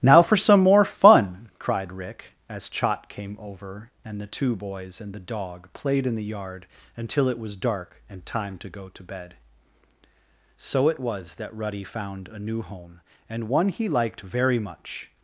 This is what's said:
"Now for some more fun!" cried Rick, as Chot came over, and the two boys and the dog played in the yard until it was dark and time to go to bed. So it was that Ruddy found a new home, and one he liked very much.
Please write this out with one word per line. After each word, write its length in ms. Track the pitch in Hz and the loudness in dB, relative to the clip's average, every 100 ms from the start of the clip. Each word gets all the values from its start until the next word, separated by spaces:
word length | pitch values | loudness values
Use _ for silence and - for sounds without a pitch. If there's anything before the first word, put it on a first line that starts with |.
"Now 200 | 127 151 | 10 8
for 120 | 175 | 8
some 260 | 208 - 202 | 4 6 8
more 220 | 185 202 | 8 6
fun!" 680 | 202 - 202 180 98 90 113 _ | 4 6 8 8 6 -6 -16 _
cried 320 | - 104 95 | -2 -2 -4
Rick, 420 | 92 92 117 - _ _ | -8 -10 -12 -20 _ _
as 200 | 104 - | -10 -8
Chot 380 | - 120 104 - | -2 0 0 -6
came 280 | - 101 104 | -10 -10 -10
over, 520 | 104 95 98 101 117 _ | -12 -12 -12 -12 -16 _
and 160 | 110 104 | -10 -8
the 60 | |
two 300 | 104 - 135 | -8 -2 0
boys 440 | 107 101 95 92 - | 0 -6 -8 -10 -12
and 140 | 104 | -12
the 60 | 98 | -12
dog 520 | 87 110 92 90 - | -8 -6 -6 -10 -16
played 340 | - 143 139 127 | -6 0 2 2
in 80 | |
the 80 | 110 | -2
yard 420 | 104 107 95 92 - - - - | -4 -6 -8 -10 -16 -20 -18 -10
until 320 | 113 151 131 | -2 2 2
it 80 | 120 | 0
was 180 | 110 | -8
dark 460 | 98 120 101 87 - - | -4 -2 -2 -6 -18 -18
and 160 | 98 | -16
time 320 | - 117 101 92 | -4 -4 -4 -8
to 120 | 98 | -12
go 200 | 101 95 | -12 -14
to 140 | - | -16
bed. 320 | 87 95 90 - _ _ _ _ _ _ _ _ _ _ _ _ | -12 -12 -12 -18 _ _ _ _ _ _ _ _ _ _ _ _
So 300 | - 135 139 | -2 2 2
it 120 | 151 | 2
was 360 | 123 101 87 - | -4 -4 -8 -12
that 180 | 104 | -10
Ruddy 300 | 107 107 101 | -6 -6 -6
found 460 | 95 117 101 95 92 | -8 -8 -8 -8 -12
a 100 | 107 | -10
new 220 | 104 113 | -6 -6
home, 400 | 95 95 87 87 _ _ _ | -6 -12 -16 -20 _ _ _
and 220 | 113 110 | -8 0
one 180 | 139 196 | 2 0
he 220 | - 220 | -2 0
liked 320 | 135 117 - | 0 0 -4
very 360 | 95 123 131 123 | -6 0 2 2
much. 520 | 101 85 - - - _ | -2 -10 -14 -14 -16 _